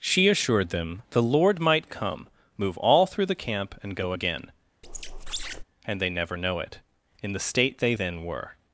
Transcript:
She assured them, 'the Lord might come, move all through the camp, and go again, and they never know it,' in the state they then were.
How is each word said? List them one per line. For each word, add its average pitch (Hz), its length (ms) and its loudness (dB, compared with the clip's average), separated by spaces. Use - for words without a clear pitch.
She 185 240 4
assured 110 420 4
them, 85 420 -4
'the 120 100 4
Lord 160 380 4
might 160 320 2
come, - 360 -6
move 98 220 -2
all 147 260 6
through 190 220 -4
the 190 80 -2
camp, 101 480 -6
and 98 120 -8
go 92 180 -2
again, 87 420 -4
and 98 160 -4
they 92 80 0
never 87 260 -4
know 90 220 -2
it,' - 220 -8
in 98 120 -4
the 95 60 -4
state - 380 0
they 120 160 2
then 90 320 -2
were. 82 320 -8